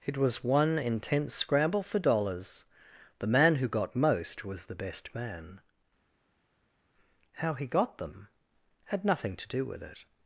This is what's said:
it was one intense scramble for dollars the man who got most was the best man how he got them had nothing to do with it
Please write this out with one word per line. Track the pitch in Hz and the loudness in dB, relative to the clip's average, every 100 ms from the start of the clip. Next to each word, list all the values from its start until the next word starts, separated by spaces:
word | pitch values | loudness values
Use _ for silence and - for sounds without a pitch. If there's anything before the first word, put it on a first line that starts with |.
it | - 139 | -4 2
was | 135 - | 0 2
one | 123 139 156 160 | 2 4 4 2
intense | 120 113 - 143 147 | 0 -2 0 0 0
scramble | - - 143 156 202 | -4 2 2 2 0
for | 185 196 | -2 0
dollars | 147 110 101 90 95 - - _ - - - _ | 4 4 2 -4 -8 -12 -16 _ -20 -20 -20 _
the | 107 | 2
man | 127 160 147 | 6 6 4
who | 127 | 0
got | 110 95 123 | 0 -2 2
most | 151 98 - - | 4 2 0 -6
was | 98 92 - | -8 -8 -8
the | |
best | 92 98 - - | -8 -8 -8 -10
man | 113 120 87 82 101 _ _ _ _ _ _ _ _ _ _ _ _ _ _ _ _ _ | -10 -8 -10 -12 -18 _ _ _ _ _ _ _ _ _ _ _ _ _ _ _ _ _
how | - 165 | -4 -4
he | 135 131 | -2 0
got | 165 247 - | 0 0 -4
them | 78 - 104 _ _ _ _ _ | -10 -10 -20 _ _ _ _ _
had | - 202 | -6 -2
nothing | 202 180 101 92 | 0 0 -2 -6
to | - | -6
do | 127 | -4
with | 131 87 | -4 -8
it | 80 - - _ | -12 -16 -20 _